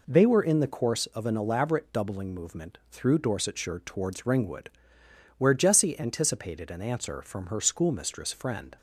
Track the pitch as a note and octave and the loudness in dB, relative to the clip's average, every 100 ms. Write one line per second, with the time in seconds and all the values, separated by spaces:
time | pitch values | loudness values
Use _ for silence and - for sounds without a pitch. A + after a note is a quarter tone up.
0 | - C#3 A3+ A3+ D#3+ D3+ C#3 - A#2+ A2+ | 6 6 8 6 4 2 2 0 0 0
1 | - A2+ A2+ A2 G#2+ A#2 D3 D#3 - A#2 | -4 -4 -2 -2 0 0 0 -2 -2 -4
2 | G2+ G2 F#2+ F#2 E2 E2 D#2 - _ - | -4 -6 -8 -8 -10 -12 -14 -16 _ -2
3 | B2+ D#3 B2 G2 - - - E2+ - - | 2 2 2 -2 -4 -6 -8 -8 -8 -6
4 | F#2+ F#2+ A#2+ C3 G2 C#2+ - _ _ _ | -6 -4 0 0 0 -8 -14 _ _ _
5 | _ - - _ C3 C3+ F3+ G#3 F#3+ - | _ -20 -20 _ 4 6 6 6 2 -2
6 | A#2 - D#3 - F#2+ D#2+ E2 F2 G#2+ B2 | -6 -2 -2 -2 -8 -10 -10 -8 -6 -4
7 | - C#2 - G2 F2+ A2 - - E3+ G#2 | -6 -10 -8 -10 -6 0 0 2 0 0
8 | - - - - C3 G#2 C2 - | -6 -8 -10 -6 -6 -6 -10 -20